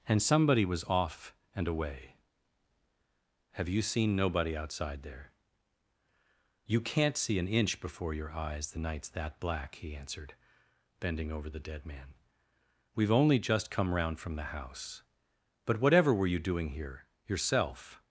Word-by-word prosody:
And 110 -2 +4
somebody 140 -1 +6
was 90 -2 -2
off 90 -4 -1 0.2
and 85 - -2
away 80 -5 -5 1.4
have - - -4
you 100 +5 +1
seen 110 0 +2
nobody 85 -4 +1
outside 75 -2 -6
there?" 75 - -15 1.3
"You 115 +2 +2
can't 150 +5 +1
see 110 -9 +1
an 90 - -2
inch 110 -2 +2
before 85 -3 -6
your 75 0 -7
eyes 75 -1 -5
the 85 - -9
night's 80 -2 -5
that 75 0 -7
black," 80 -6 -5
he 75 - -10
answered, 70 -2 -10 0.6
bending 80 -3 -4
over 75 0 -7
the 75 -2 -11
dead 75 -1 -9
man. 70 -3 -14 0.8
"We've 110 -1 +2
only 140 +3 +7
just 110 -2 0
come 90 -3 0
round 80 -2 -1
from 80 -3 -7
the 75 -1 -7
house. - - -9 0.6
But 115 -2 +1
whatever 145 +2 +7
were 95 -4 +2
you 90 0 +1
doing 85 -3 -3
here, 70 -3 -10 0.2
yourself?" - - -1
85 Hz, 150 wpm, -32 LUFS, 75-110 Hz, 1.4 s, only